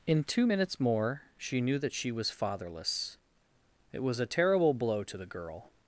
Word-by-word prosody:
In 155 -2 +4
two 240 - +3
minutes 195 -5 +2
more 120 +1 +1
she 130 -2 -2
knew 135 +3 +1
that 145 - -2
she 125 - -2
was 115 -2 -1
fatherless! 85 -5 -3 0.8
It - - -7
was 125 -2 0
a 125 - 0
terrible 170 -4 +5
blow 115 -4 -1
to - - -9
the 95 -1 -11
girl. 85 -3 -11
125 Hz, 185 wpm, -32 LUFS, 105-150 Hz, 0.8 s, terrible